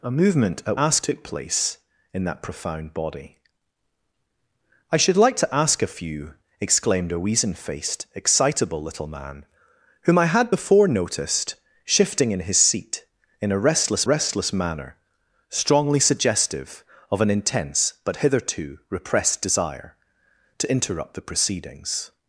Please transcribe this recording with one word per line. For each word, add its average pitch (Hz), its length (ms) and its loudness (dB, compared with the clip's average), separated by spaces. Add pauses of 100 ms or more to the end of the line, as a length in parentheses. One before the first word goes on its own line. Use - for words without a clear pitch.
A 123 60 -6
movement 139 560 2
at 110 140 0
ask 147 260 2
took - 240 -4
place - 540 -6 (340)
in 95 140 -4
that 82 160 -4
profound 80 500 -8
body. 78 460 -8 (1500)
"I 160 60 2
should 175 180 4
like 247 220 6
to - 180 0
ask 151 260 2
a - 120 -2
few," 78 400 -8 (260)
exclaimed 92 500 0
a 85 100 -2
weazen 104 360 0
faced, - 580 -8
excitable 90 680 0
little 78 240 -8
man 71 380 -12 (560)
whom 175 160 4
I 170 80 4
had 233 260 2
before 202 380 4
noticed 87 680 -2 (320)
shifting - 460 2
in 95 80 -2
his 90 180 -2
seat - 480 0 (360)
in 104 100 0
a 98 80 2
restless 110 480 2
restless 127 500 0
manner 82 440 -4 (520)
strongly 143 500 2
suggestive 113 840 0 (260)
of 98 100 0
an 107 100 4
intense - 640 0 (100)
but - 140 -4
hitherto 92 600 -2 (100)
repressed - 520 -2
desire 82 560 -4 (600)
to - 120 -2
interrupt 104 440 -2
the - 140 -10
proceedings. 80 840 -6 (160)